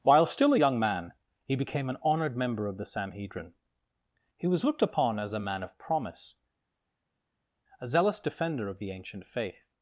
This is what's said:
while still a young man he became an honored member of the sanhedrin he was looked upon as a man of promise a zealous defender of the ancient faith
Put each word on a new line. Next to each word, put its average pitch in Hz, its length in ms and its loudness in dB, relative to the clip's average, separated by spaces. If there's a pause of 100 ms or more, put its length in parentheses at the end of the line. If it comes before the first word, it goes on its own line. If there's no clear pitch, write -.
while 151 220 8
still 277 300 4
a 254 40 6
young 135 220 4
man 95 340 0 (320)
he 135 120 0
became 131 320 -2
an 127 140 -4
honored 151 340 0
member 120 300 -2
of 98 100 -4
the 104 100 -6
sanhedrin 95 680 -8 (800)
he 170 100 -4
was 180 160 2
looked 294 200 2
upon 120 360 2
as 104 140 -4
a 107 80 -2
man 98 240 -4
of - 120 -14
promise - 600 -4 (1400)
a 127 60 -8
zealous 175 320 2
defender 147 500 -4
of 95 100 -8
the 98 120 -6
ancient 95 360 -12
faith 107 380 -6 (160)